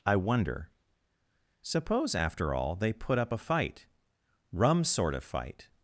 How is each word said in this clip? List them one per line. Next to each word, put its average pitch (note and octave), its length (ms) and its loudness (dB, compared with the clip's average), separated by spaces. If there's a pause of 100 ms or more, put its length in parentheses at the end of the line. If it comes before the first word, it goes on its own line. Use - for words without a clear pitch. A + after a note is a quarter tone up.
I G2+ 100 4
wonder. F#2+ 540 0 (920)
Suppose, A3+ 540 -2
after D#2+ 400 0
all, C2+ 200 -2
they G#2+ 180 0
put - 260 0
up A#2 140 -2
a A2+ 60 -2
fight... - 480 -4 (680)
Rum D3 320 4
sort E2 300 0
of C2+ 80 -4
fight!" - 480 -8 (140)